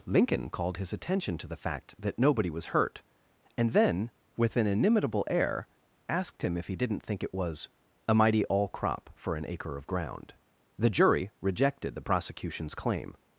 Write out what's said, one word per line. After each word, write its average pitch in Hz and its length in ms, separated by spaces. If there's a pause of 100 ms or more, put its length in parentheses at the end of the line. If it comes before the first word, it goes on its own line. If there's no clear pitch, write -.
Lincoln 90 440
called 90 280
his 98 180
attention 107 460
to - 80
the 80 100
fact - 420
that 101 200
nobody 117 300
was 80 180
hurt, - 340 (560)
and 117 160
then 117 380 (260)
with 117 200
an 110 100
inimitable 131 640
air 117 380 (400)
asked - 360
him 87 140
if 85 100
he 95 80
didn't 107 280
think 104 220
it 95 100
was 87 360 (380)
"a 110 80
mighty 110 300
all 101 240
crop - 460
for 87 200
an 78 100
acre 82 320
of 71 100
ground." 64 480 (420)
The 107 120
jury 104 420 (100)
rejected 95 560
the 73 60
prosecution's 85 760
claim. 80 420 (220)